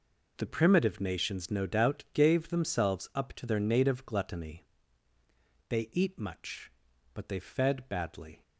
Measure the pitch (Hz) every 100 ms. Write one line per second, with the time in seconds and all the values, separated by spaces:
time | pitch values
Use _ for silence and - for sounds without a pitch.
0 | _ _ _ - 110 - 170 190 117 -
1 | 95 92 - 98 - 101 95 107 120 143
2 | - - 151 165 - 170 160 - 101 95
3 | - - 127 - 117 107 104 117 135 127
4 | - 104 - 87 80 78 _ _ _ _
5 | _ _ _ _ _ _ _ 117 110 180
6 | 185 - 98 - - - - _ _ _
7 | _ - - 95 - - 131 139 - 92
8 | 82 - 78 78 _